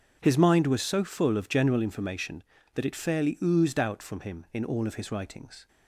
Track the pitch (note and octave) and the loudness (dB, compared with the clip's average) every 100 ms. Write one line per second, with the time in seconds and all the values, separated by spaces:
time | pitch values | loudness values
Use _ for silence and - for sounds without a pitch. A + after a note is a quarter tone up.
0 | _ _ D#3 C3+ F3 E3+ C#3+ B2+ - G3 | _ _ 2 6 6 6 4 0 0 -4
1 | F#3+ - D3+ G#2+ F#2+ C3+ C3+ B2 A2 G#2 | -4 -2 0 0 0 2 2 2 -2 -4
2 | G2 F#2+ - D#2+ _ _ _ - B2+ - | -6 -6 -10 -12 _ _ _ -6 -6 -6
3 | - D#3+ D3+ - F3 E3+ D#3+ C#3 A2+ G2+ | -4 -2 -2 -2 2 4 4 2 -2 -4
4 | - F#2+ G#2 E2+ E2+ A#2 A#2+ A#2 A2 - | -10 -10 -8 -10 -8 -6 -4 -2 -4 -6
5 | - G#2 F#2+ - - - - _ | -8 -8 -8 -14 -18 -20 -20 _